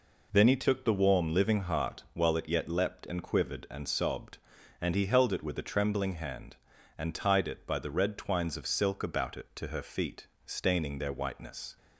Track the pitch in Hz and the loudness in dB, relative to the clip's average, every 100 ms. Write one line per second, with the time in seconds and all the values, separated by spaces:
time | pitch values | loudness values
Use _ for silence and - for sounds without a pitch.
0 | _ _ _ 101 113 135 139 131 - 98 | _ _ _ 6 6 6 2 2 2 4
1 | 98 95 80 82 98 104 87 80 65 - | 6 4 4 2 2 2 0 0 -2 -6
2 | - 85 82 80 78 82 78 85 85 - | -14 0 2 2 0 -2 0 0 0 -4
3 | - 87 - 98 73 67 - 71 71 - | -8 -8 0 0 0 -4 -10 -8 -6 -2
4 | 82 64 57 - _ - - _ 87 92 | -2 -2 -8 -20 _ -20 -20 _ -2 0
5 | 98 127 127 92 76 71 - 101 104 101 | 2 2 2 0 -4 -6 -4 0 0 0
6 | 98 82 76 60 55 - _ - - - | -2 -4 -6 -8 -12 -20 _ -20 -20 -6
7 | 80 - 101 98 76 69 - 76 73 78 | -6 0 2 2 2 -6 -4 -4 -2 0
8 | 104 104 - 90 85 78 - - 98 98 | -2 -2 -2 0 0 -4 -4 0 0 0
9 | 87 67 65 - - - 73 73 - - | -4 -2 -4 -6 -12 -8 -6 -6 -6 -4
10 | 80 - - _ - - 95 90 73 71 | -4 -6 -20 _ -10 -2 2 2 0 -2
11 | 71 67 67 - - - - - _ | -4 -2 -4 -6 -14 -12 -14 -16 _